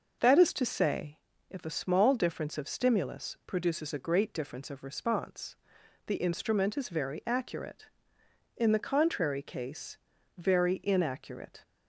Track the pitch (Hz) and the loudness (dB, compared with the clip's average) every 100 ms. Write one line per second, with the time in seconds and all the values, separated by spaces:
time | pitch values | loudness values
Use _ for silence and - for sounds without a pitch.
0 | _ _ 240 285 349 - 247 - 160 143 | _ _ 6 8 6 4 -4 0 0 0
1 | 147 147 _ _ _ 185 160 - - 180 | -6 -14 _ _ _ -10 -8 -8 0 4
2 | 226 262 170 - 151 - 147 - 254 220 | 4 4 0 -2 -6 -6 -8 0 2 2
3 | 127 131 - - - 185 170 160 151 147 | 0 -6 -12 -14 -6 -2 -2 -2 -6 -6
4 | - 175 214 - 143 131 - 139 135 - | 0 2 2 -4 -6 -8 -10 -10 -10 -6
5 | 233 208 120 - - - _ - - _ | -2 -2 -4 -14 -16 -18 _ -20 -20 _
6 | - 208 175 170 - 214 196 277 254 165 | -6 -2 0 -2 0 0 2 -2 -4 -2
7 | 135 147 - 247 254 151 - - - _ | -2 -6 -4 -4 -4 -8 -10 -12 -20 _
8 | _ _ _ _ _ - 226 214 - 277 | _ _ _ _ _ 0 2 2 2 2
9 | 330 - 151 139 - 131 123 151 - - | 2 2 -2 -2 -6 -6 -6 -8 -14 -16
10 | _ _ _ - 180 180 180 185 - 190 | _ _ _ -4 2 4 2 0 2 2
11 | 156 131 - 127 - - _ _ | 2 -2 -8 -10 -10 -16 _ _